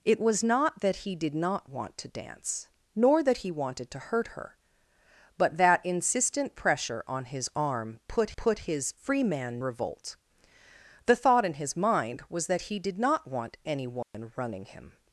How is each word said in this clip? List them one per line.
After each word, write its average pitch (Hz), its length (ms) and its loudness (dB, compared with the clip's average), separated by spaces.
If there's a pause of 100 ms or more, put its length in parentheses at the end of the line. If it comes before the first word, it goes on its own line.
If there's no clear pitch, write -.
It - 160 4
was 220 240 2
not 247 380 2
that 190 160 2
he 190 180 -8
did 156 200 -4
not 175 340 -2
want 123 300 -8
to - 80 -14
dance, - 640 -8 (260)
nor 269 280 6
that 262 140 4
he 190 140 -6
wanted 135 400 -6
to 135 80 -10
hurt 226 300 -2
her; - 280 -14 (800)
but 165 200 4
that 180 280 6
insistent 180 720 0
pressure 139 520 0
on 131 180 -4
his 127 300 -6
arm 117 520 -2
put 220 280 0
put 214 240 0
his 147 320 -4
free 277 320 -2
man 127 380 -2
revolt. 120 540 -6 (920)
The 240 100 8
thought 247 300 6
in 165 100 -2
his 143 200 -6
mind 165 540 0
was 165 180 -4
that 180 160 0
he 208 160 -6
did 185 180 -4
not 269 300 0
want 120 380 -6
any 139 220 -4
woman 113 480 -10
running 113 300 -6
him. - 280 -20 (200)